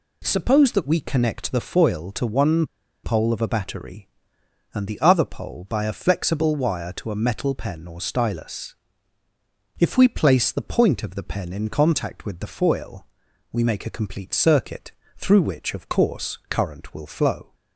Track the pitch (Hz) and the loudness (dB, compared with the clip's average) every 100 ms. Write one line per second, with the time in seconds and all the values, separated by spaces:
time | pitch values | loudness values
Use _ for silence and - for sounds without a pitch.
0 | _ _ - 196 - 285 269 196 139 165 | _ _ -4 -2 4 6 6 2 0 -2
1 | - 127 117 - - 127 - 185 147 82 | 2 2 2 -2 -4 -4 0 2 4 2
2 | 87 - 117 117 147 160 160 _ _ _ | -8 -4 -2 2 2 2 0 _ _ _
3 | - 113 113 110 110 110 - 95 - 104 | -2 0 2 0 -2 -2 -4 -10 -10 -14
4 | - _ _ _ _ _ _ 107 98 110 | -18 _ _ _ _ _ _ -6 -4 2
5 | 151 185 - - 85 69 92 107 107 - | 4 4 0 -4 -10 -10 -6 -2 -2 0
6 | 170 180 - 151 156 151 123 90 85 - | 0 0 -2 0 0 0 -2 -2 -6 -8
7 | 113 104 120 - 139 135 110 82 85 85 | -6 0 0 0 -2 -2 -6 -6 -10 -10
8 | - 127 117 85 - - - _ _ _ | -6 -2 -2 -2 -10 -14 -14 _ _ _
9 | _ _ _ _ _ _ _ - 170 - | _ _ _ _ _ _ _ -2 2 6
10 | 254 - 147 131 - - - - 233 113 | 4 6 4 4 2 -4 -2 2 2 2
11 | 95 98 - 101 87 95 107 - 156 156 | -4 -8 -6 -6 -4 -4 -2 2 2 2
12 | 107 - 110 85 104 - 180 92 - - | -4 -8 -10 -8 -10 0 0 0 -4 -14
13 | - _ _ _ _ 117 117 104 110 - | -18 _ _ _ _ 0 0 0 -6 -4
14 | 104 - 92 - 160 147 - - - _ | -4 -4 -6 0 2 2 0 -14 -14 _
15 | _ - - 202 120 80 - 95 - - | _ -8 4 4 4 -4 -8 -8 -4 0
16 | 117 - - - _ - 90 73 - 80 | 0 -2 -10 -12 _ -2 -2 -6 -12 -12
17 | 78 - 147 82 - _ _ | -12 0 0 0 -12 _ _